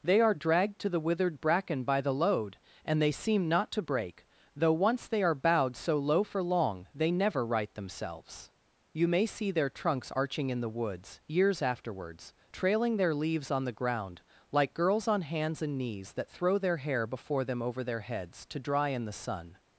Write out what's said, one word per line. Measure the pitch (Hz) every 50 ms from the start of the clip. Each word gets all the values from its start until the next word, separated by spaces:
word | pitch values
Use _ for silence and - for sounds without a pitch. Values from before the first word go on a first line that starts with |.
| -
They | 160 190 220
are | 233 220 202
dragged | 151 - 160 160 175 196 214 202 _
to | - 202
the | 175 165
withered | 151 165 170 165 185 180 160 131
bracken | - 156 160 190 - - 160 131 123
by | 127 135 139
the | 131 139 131
load, | 139 160 196 196 123 107 101 - _ _ - - - _
And | - 156 156
they | 156 151
seem | 147 - - 220 214 202 180
not | 160 160 180 208 - -
to | 220
break; | 165 - 143 120 101 90 - - _ _ _ _ _ _ _
though | 147 160 160 165
once | 160 185 220 247 247 -
they | - 226 214
are | 196 170 156
bowed | 135 - 165 170 160 135 127 123
So | - - - 151 147
low | 139 147 151 180 208
for | - - 196
long, | 180 175 180 180 156 113 98 92 90 - -
they | 139 156 165
never | 175 180 196 214 170 139 120
right | 113 117 110 107 - _
themselves: | - 101 92 - - - 87 82 71 - - - - - - _ _ _ _ _ _ _ _ _
You | 156 170
may | 170 170 180 220
see | 214 - - 214 196
their | 170 165 143 135
trunks | _ - - 175 143 127 - - -
arching | 131 139 135 - - 139 131
in | 123 123
the | 120 113 110
woods | 117 117 107 95 90 92 - - - _
Years | - 151 175 190 202 190 -
afterwards, | 151 127 123 - - 120 101 92 90 82 82 82 - - _ _ _ _ -
trailing | - - 185 208 220 233 240 226
their | 202 190 170 151
leaves | 147 151 160 160 156 139 -
on | 147 135 135
the | 127 117
ground | - 127 123 120 113 101 95 87 - _ _ _ - _ _ -
Like | 143 143 139 _
girls | - 254 185 202 220 214 226
on | 214 196
hands | 170 135 165 156 156 156 160 -
and | 160 147 143 131
knees | 127 120 107 98 95 -
that | - - 113 _
throw | - - 175 180 196
their | 202 190 185 175
hair | 151 131 151 139 120 113
Before | 110 127 - - - 147 135 131
them | 117 127 120
over | 120 123 117 127
their | 123 123 117 113
heads | 104 - 120 101 90 85 - - -
to | _ - 147
dry | 127 147 143 143 147 143
in | 135 123 117
the | 107 98
sun. | - - - 104 87 82 85 90 - _ _ _